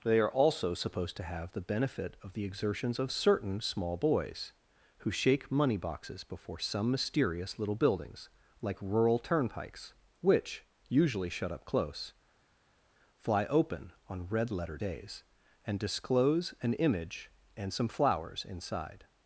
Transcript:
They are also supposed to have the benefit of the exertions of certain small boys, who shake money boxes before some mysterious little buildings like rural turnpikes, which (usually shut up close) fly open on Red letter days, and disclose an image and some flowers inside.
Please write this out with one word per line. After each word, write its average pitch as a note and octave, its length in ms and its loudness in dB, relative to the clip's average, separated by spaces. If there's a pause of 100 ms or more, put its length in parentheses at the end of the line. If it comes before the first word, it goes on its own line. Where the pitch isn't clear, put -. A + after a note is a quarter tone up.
They A2+ 160 6
are G#2+ 120 4
also C3+ 420 2
supposed F2+ 440 -4
to - 60 -6
have E2+ 280 -6
the G2+ 100 -4
benefit G#2 600 -2
of F#2+ 100 -14
the G#2+ 100 -4
exertions G#2 540 -2
of C3 140 -2
certain G#2 500 2
small F2 360 -4
boys, A#2+ 540 0 (480)
who A2 120 -2
shake D3+ 400 2
money C3+ 260 2
boxes F2 460 -8
before - 360 -10
some A2 300 -2
mysterious G#2 720 0
little G#2 160 0
buildings G2 540 0 (320)
like G2+ 200 -4
rural A2+ 380 4
turnpikes, - 760 -2 (260)
which - 460 2 (240)
(usually A#2 400 4
shut F2 220 -4
up - 140 -8
close) - 480 -2 (1000)
fly G#2 300 2
open C3+ 480 0 (160)
on F#2 160 -6
Red A2 260 0
letter E2 280 -4
days, D#2 480 -8 (400)
and G#2 160 -2
disclose C3+ 840 2
an A#2 120 0
image G2 580 0 (240)
and G2 180 -4
some A#2 140 0
flowers G2+ 560 0
inside. F2+ 640 -8 (180)